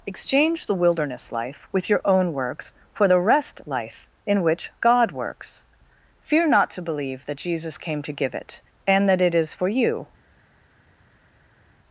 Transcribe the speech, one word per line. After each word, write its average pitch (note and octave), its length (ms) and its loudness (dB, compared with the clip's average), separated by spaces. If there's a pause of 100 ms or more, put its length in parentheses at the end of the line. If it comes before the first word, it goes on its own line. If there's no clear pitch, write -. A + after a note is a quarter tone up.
Exchange D4+ 580 0
the G#3 80 -2
wilderness E3 580 0
life A#2+ 400 -8
with F#3+ 160 -2
your G#3 160 2
own F#3 300 2
works C3 400 -4 (180)
for G#3 160 2
the F3+ 120 6
rest A#3+ 480 0
life B2 420 -6 (160)
in G3+ 160 2
which E3 300 0 (100)
God A#3+ 300 4
works. - 560 -8 (500)
Fear E4 300 2
not G#3+ 240 4
to - 100 -8
believe C#3+ 460 -6
that D3 180 -8
Jesus E3 320 -4
came D3+ 240 -4
to D3 120 -8
give C3 200 -2
it, - 300 -10 (240)
and G3 200 4
that F#3 140 4
it F3 140 2
is D#3+ 180 2
for F#3 160 -2
you. G#3+ 380 0 (1800)